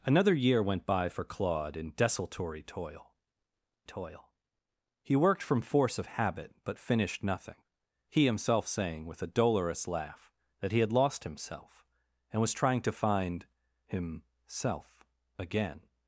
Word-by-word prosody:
Another 185 Hz, +9 st, +6 dB
year 125 Hz, -7 st, +5 dB
went 100 Hz, -3 st, -2 dB
by 90 Hz, -3 st, +2 dB
for -, -, -6 dB
Claude 80 Hz, -4 st, -3 dB
in 80 Hz, -1 st, -8 dB
desultory 80 Hz, -4 st, 0 dB
toil -, -, -11 dB, 0.7 s
toil. -, -, -12 dB, 0.7 s
He -, -, +1 dB
worked 180 Hz, +7 st, +5 dB
from 135 Hz, -6 st, +2 dB
force 140 Hz, -2 st, +3 dB
of -, -, -4 dB
habit, -, -, -3 dB
but -, -, -8 dB
finished 110 Hz, -7 st, +1 dB
nothing; 95 Hz, -3 st, -5 dB, 0.5 s
he 150 Hz, -2 st, +6 dB
himself 115 Hz, -3 st, +2 dB
saying, 80 Hz, -6 st, -3 dB
with 80 Hz, +1 st, -12 dB
a 90 Hz, -, -3 dB
dolorous 100 Hz, -4 st, +2 dB
laugh, -, -, -7 dB, 0.3 s
that 100 Hz, -, -4 dB
he 115 Hz, -, +4 dB
had 115 Hz, -1 st, +3 dB
lost 135 Hz, +3 st, +3 dB
himself, 75 Hz, -3 st, -10 dB, 0.5 s
and 110 Hz, -, +1 dB
was 115 Hz, 0 st, +4 dB
trying 130 Hz, -1 st, +2 dB
to -, -, 0 dB
find 95 Hz, -5 st, -1 dB, 0.4 s
himself 80 Hz, -9 st, -6 dB, 0.3 s
again. 95 Hz, -2 st, -3 dB
100 Hz, 140 wpm, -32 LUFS, 85-120 Hz, 0.7 s, Another